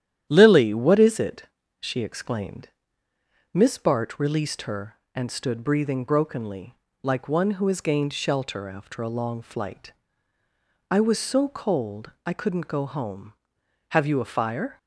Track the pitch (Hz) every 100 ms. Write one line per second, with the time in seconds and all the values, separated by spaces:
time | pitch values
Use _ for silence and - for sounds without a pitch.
0 | _ _ _ 151 220 170 110 110 131 208
1 | 220 220 110 - - _ _ _ - 127
2 | 104 - - 113 92 - - _ _ _
3 | _ _ _ _ _ 170 254 - 175 127
4 | 113 - 147 156 147 - - 101 101 _
5 | _ 131 123 - 139 117 120 147 143 131
6 | 123 147 156 135 107 98 92 _ _ _
7 | 135 131 - 156 202 190 196 190 - 147
8 | 143 - - 139 127 101 98 98 - -
9 | 113 120 120 117 - 120 98 - - _
10 | _ _ _ _ _ _ _ _ _ 190
11 | 220 220 - 262 277 - - 160 107 101
12 | - _ - 180 208 180 - 147 139 151
13 | 110 98 104 _ _ _ _ _ _ 160
14 | 143 139 110 - 113 120 262 -